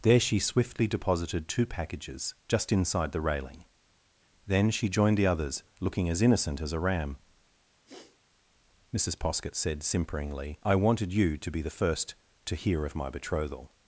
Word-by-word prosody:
There 120 +1 +9
she 110 -3 +3
swiftly 120 +2 +2
deposited 85 -5 -1
two 120 +5 +1
packages 65 +1 -6
just - - +1
inside 95 -3 +2
the 80 - -3
railing. 75 -4 -3 0.8
Then 100 +3 +4
she 110 0 0
joined 105 +2 +4
the 100 -1 +5
others, 80 -6 -1 0.2
looking 90 -3 -1
as 85 +6 +1
innocent 100 - +4
as 80 +1 -5
a 80 - -1
ram. 80 -6 -1 1.7
Missus - - +1
Poskett - - -3
said 75 -1 -1
simperingly, 75 -2 -3
"I 100 -2 +4
wanted 105 -1 +3
you 95 -8 +3
to - - -7
be 80 - -3
the 80 0 -5
first - - -1 0.3
to - - -3
hear 75 - 0
of 75 - -7
my - - -4
betrothal." 75 -2 -5
85 Hz, 160 wpm, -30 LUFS, 75-105 Hz, 1.7 s, There